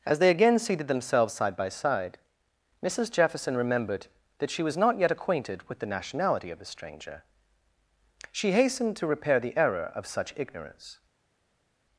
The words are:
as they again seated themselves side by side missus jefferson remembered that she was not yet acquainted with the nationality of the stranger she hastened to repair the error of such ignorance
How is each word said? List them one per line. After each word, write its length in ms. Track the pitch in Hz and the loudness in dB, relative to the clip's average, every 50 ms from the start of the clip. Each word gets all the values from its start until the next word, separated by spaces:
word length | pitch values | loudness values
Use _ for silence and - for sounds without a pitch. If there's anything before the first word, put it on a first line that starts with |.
| _ | _
as 140 | - 151 151 | 0 2 6
they 100 | 185 185 | 6 6
again 280 | 175 165 220 233 240 | 6 8 6 6 6
seated 300 | 220 226 - 190 151 151 | 4 2 0 -2 -2 0
themselves 460 | 135 135 127 120 - - 123 113 104 - | -2 -2 -2 0 2 4 4 4 2 0
side 220 | - 113 101 90 | -2 -2 -2 -2
by 140 | - 95 95 | -4 -6 -6
side 480 | - - - 147 127 101 92 90 - _ _ _ _ _ _ _ _ _ _ _ _ _ | -6 -4 -2 -2 0 0 -4 -6 -10 _ _ _ _ _ _ _ _ _ _ _ _ _
missus 280 | - 185 - - 233 220 | -4 -4 -2 -2 -4 -2
jefferson 460 | - - 165 156 - 151 - - 131 | 4 4 4 4 2 -4 -4 -2 -2
remembered 520 | 123 120 123 123 120 113 98 101 95 - _ _ _ _ _ _ _ | 0 0 0 0 0 0 -2 -4 -6 -6 _ _ _ _ _ _ _
that 100 | 143 135 | -6 -6
she 140 | - - 165 | -4 -4 -4
was 120 | 156 139 | -2 0
not 220 | 170 208 240 226 | 2 2 2 4
yet 140 | 202 180 160 | 2 2 0
acquainted 560 | 165 - - - 185 147 110 - 98 90 - - | 0 -2 -2 -2 -2 -2 -2 -6 -10 -12 -10 -14
with 100 | 123 _ | -10 _
the 60 | - | -6
nationality 640 | 104 101 92 - - - 139 185 190 139 92 90 87 | -6 -6 -6 -6 -6 -4 -2 0 0 0 -2 -4 -8
of 100 | 82 - | -12 -12
the 60 | - | -14
stranger 580 | - - - 87 80 73 78 - 76 73 76 _ _ _ _ _ _ _ _ _ _ _ _ _ _ _ _ _ _ _ _ - _ | -18 -14 -14 -14 -14 -14 -14 -16 -16 -16 -18 _ _ _ _ _ _ _ _ _ _ _ _ _ _ _ _ _ _ _ _ -20 _
she 220 | - - - 202 180 | -8 -2 0 2 4
hastened 440 | 220 269 254 254 - 240 220 214 | 4 4 2 2 -2 -2 -2 -2
to 100 | - - | -2 -2
repair 320 | 156 151 151 - 147 139 123 | -2 -2 -2 2 2 2 2
the 180 | 117 120 - | 2 0 0
error 340 | 156 160 127 98 87 80 - - | 2 2 2 2 -2 -4 -6 -8
of 120 | 110 98 | -10 -10
such 280 | - - 101 92 - - | -6 -6 -6 -6 -6 -6
ignorance 640 | - 139 - - 87 78 71 - _ - - - _ _ _ _ _ _ _ _ _ _ _ _ _ _ _ _ _ _ _ _ | -8 -10 -8 -8 -14 -14 -14 -16 _ -20 -20 -20 _ _ _ _ _ _ _ _ _ _ _ _ _ _ _ _ _ _ _ _